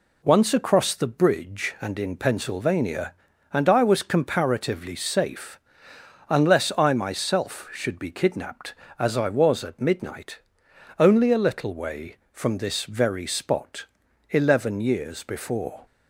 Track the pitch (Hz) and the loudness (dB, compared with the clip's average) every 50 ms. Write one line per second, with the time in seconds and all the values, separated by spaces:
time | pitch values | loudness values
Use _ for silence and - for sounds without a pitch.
0 | _ _ _ _ _ 139 156 196 220 - - 254 - - 202 185 - - - - | _ _ _ _ _ 6 6 6 6 4 2 0 2 4 4 4 4 2 -4 -4
1 | 151 117 110 - 180 165 110 80 87 90 98 101 - - - - - 107 98 98 | -4 -6 0 2 2 4 4 0 -4 -12 -10 -8 -8 -8 -8 -8 -8 -6 -4 -4
2 | 101 95 90 - - 131 117 98 - - 98 92 110 156 190 175 123 87 78 82 | -4 -6 -6 -2 0 0 0 0 -4 -6 -6 -2 -2 0 0 0 -2 -2 -4 -6
3 | - - _ _ _ _ _ _ _ _ - 143 143 180 202 254 254 214 196 - | -8 -8 _ _ _ _ _ _ _ _ -2 2 4 6 6 6 6 4 2 2
4 | - - - 170 139 - - 180 156 131 123 110 - - 104 82 90 92 90 - | 2 0 0 0 0 0 0 0 2 2 0 -2 -2 -4 -6 -6 -6 -12 -10 -8
5 | - - - 196 165 - 65 - - - - _ _ _ _ _ - - - - | -8 -2 -2 -2 -2 -2 -6 -14 -16 -18 -20 _ _ _ _ _ -20 -20 -20 -20
6 | - - - _ - - 160 147 151 165 185 147 - - - - 156 147 135 117 | -20 -20 -20 _ -4 0 2 4 6 6 4 4 2 -2 0 2 2 4 2 2
7 | 98 98 92 - - - 190 185 - - - - - - - - - - 95 - | -2 -4 -4 -6 -4 -2 -2 -2 -2 -4 -10 -16 -16 -16 -12 -8 -8 -8 -6 -6
8 | 98 85 - - - 185 - - 87 - - _ - - - _ - - - - | -10 -10 -4 0 -2 0 0 -2 -10 -10 -12 _ -16 -18 -18 _ -20 -20 -6 -4
9 | 123 117 110 123 110 95 98 127 160 160 123 104 - 85 - - - 156 185 180 | -2 -2 0 0 -2 -2 2 4 4 4 4 0 -4 -12 -8 -4 -2 -2 0 -2
10 | - 80 - - - - - - _ _ _ _ _ _ _ - - - - - | -4 -12 -12 -14 -16 -18 -18 -20 _ _ _ _ _ _ _ -20 -20 -20 0 4
11 | 160 185 214 226 240 240 240 220 208 160 - - - 107 87 80 82 80 76 73 | 6 6 6 6 4 2 2 2 2 0 -2 -2 -8 -8 -8 -6 -8 -8 -8 -8
12 | 80 85 - _ _ _ _ - - 123 110 95 107 101 - - - - 107 110 | -12 -14 -16 _ _ _ _ -4 -2 -2 -2 -2 -4 -4 -4 -6 -8 -8 -2 -2
13 | 123 110 95 92 87 85 - - - - 131 - - _ - - - _ _ _ | 0 0 0 -4 -6 -6 -6 -8 -2 -2 -2 -2 -2 _ -16 -18 -18 _ _ _
14 | _ _ _ _ _ _ - 151 143 143 143 120 - 113 101 101 110 127 123 87 | _ _ _ _ _ _ 0 2 4 4 4 4 2 -2 -4 -2 0 0 -2 -2
15 | 73 78 85 - - - - - - - 123 110 85 - - - - _ _ _ | -4 -10 -12 -14 -10 -10 -10 -10 -6 -6 -6 -6 -6 -8 -12 -14 -20 _ _ _
16 | _ | _